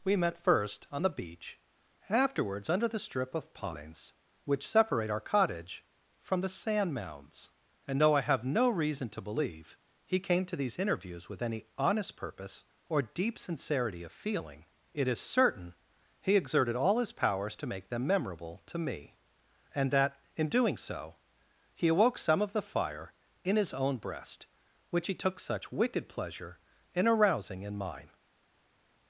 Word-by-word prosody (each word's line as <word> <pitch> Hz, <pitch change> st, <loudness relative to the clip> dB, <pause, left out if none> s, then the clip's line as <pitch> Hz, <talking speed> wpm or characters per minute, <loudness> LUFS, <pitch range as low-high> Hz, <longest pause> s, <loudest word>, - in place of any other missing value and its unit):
We 195 Hz, +1 st, +4 dB
met 170 Hz, -2 st, +1 dB
first 105 Hz, -11 st, +2 dB
on 140 Hz, +3 st, -3 dB
the 190 Hz, -, +5 dB
beach 85 Hz, -, -10 dB, 0.5 s
afterwards 210 Hz, -, +1 dB
under 195 Hz, +8 st, +3 dB
the 220 Hz, -1 st, -3 dB
strip 130 Hz, -7 st, -3 dB
of 160 Hz, -, -5 dB
pines 80 Hz, -5 st, -8 dB, 0.3 s
which 140 Hz, -1 st, 0 dB
separate 220 Hz, -, +4 dB
our 105 Hz, 0 st, -1 dB
cottage 110 Hz, -, +1 dB, 0.3 s
from 185 Hz, -1 st, -1 dB
the 190 Hz, -, -1 dB
sand 200 Hz, -2 st, 0 dB
mounds, 75 Hz, -, -8 dB, 0.4 s
and 135 Hz, +1 st, 0 dB
though 155 Hz, 0 st, +8 dB
I 145 Hz, -, +5 dB
have 135 Hz, -4 st, +2 dB
no 225 Hz, -, +4 dB
reason 150 Hz, -, -1 dB
to 105 Hz, -, -9 dB
believe 90 Hz, -6 st, -4 dB, 0.3 s
he 185 Hz, -, +1 dB
came 180 Hz, 0 st, +2 dB
to 180 Hz, -, -4 dB
these 135 Hz, -1 st, -3 dB
interviews 90 Hz, -, -2 dB
with -, -, -9 dB
any 115 Hz, -2 st, -3 dB
honest 200 Hz, +1 st, +1 dB
purpose 95 Hz, 0 st, -9 dB, 0.3 s
or 150 Hz, -3 st, +3 dB
deep 185 Hz, -, -2 dB
sincerity 125 Hz, -, -2 dB
of 85 Hz, -, -12 dB
feeling, 80 Hz, -, -5 dB, 0.3 s
it 140 Hz, -3 st, 0 dB
is 125 Hz, -2 st, +1 dB
certain 95 Hz, -, +3 dB, 0.4 s
he 195 Hz, -, +3 dB
exerted 140 Hz, -10 st, +3 dB
all 190 Hz, -, +4 dB
his 240 Hz, -4 st, 0 dB
powers 100 Hz, +2 st, 0 dB
to -, -, -6 dB
make 95 Hz, 0 st, -7 dB
them 120 Hz, +1 st, -2 dB
memorable 85 Hz, -, -1 dB
to -, -, -7 dB
me, 155 Hz, -, -5 dB, 0.6 s
and 135 Hz, -2 st, +1 dB
that, 140 Hz, 0 st, +3 dB, 0.2 s
in 155 Hz, -1 st, 0 dB
doing 245 Hz, +3 st, +3 dB
so, -, -, -6 dB, 0.6 s
he 170 Hz, -, +2 dB
awoke 215 Hz, +10 st, +5 dB
some 160 Hz, +5 st, +4 dB
of 205 Hz, -1 st, -1 dB
the 215 Hz, -, +1 dB
fire -, -, -4 dB, 0.3 s
in 195 Hz, +3 st, +2 dB
his 205 Hz, -9 st, +2 dB
own 135 Hz, 0 st, 0 dB
breast -, -, -7 dB, 0.4 s
which 175 Hz, -1 st, 0 dB
he 195 Hz, -, 0 dB
took 190 Hz, 0 st, -1 dB
such -, -, -4 dB
wicked 235 Hz, +4 st, 0 dB
pleasure -, -, -8 dB, 0.3 s
in 180 Hz, +4 st, +3 dB
arousing 200 Hz, -, +4 dB
in 105 Hz, 0 st, -6 dB
mine. 95 Hz, -4 st, -7 dB
145 Hz, 165 wpm, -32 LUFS, -, 0.6 s, though